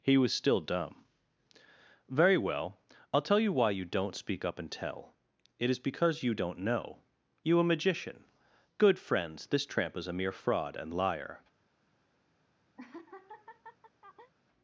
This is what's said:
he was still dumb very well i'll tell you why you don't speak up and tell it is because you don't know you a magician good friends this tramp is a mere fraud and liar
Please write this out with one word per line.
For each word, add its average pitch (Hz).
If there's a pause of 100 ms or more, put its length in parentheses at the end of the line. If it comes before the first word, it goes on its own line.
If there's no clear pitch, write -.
he 135
was 127
still 117
dumb 82 (1040)
very 170
well 85 (340)
i'll 147
tell 202
you 220
why 123
you 95
don't 95
speak -
up 87
and 82
tell - (460)
it 123
is 127
because 143
you 120
don't 90
know 92 (420)
you 170
a 170
magician 170 (560)
good 101
friends 85
this -
tramp 87
is 87
a 90
mere 92
fraud 85
and 80
liar 87 (3250)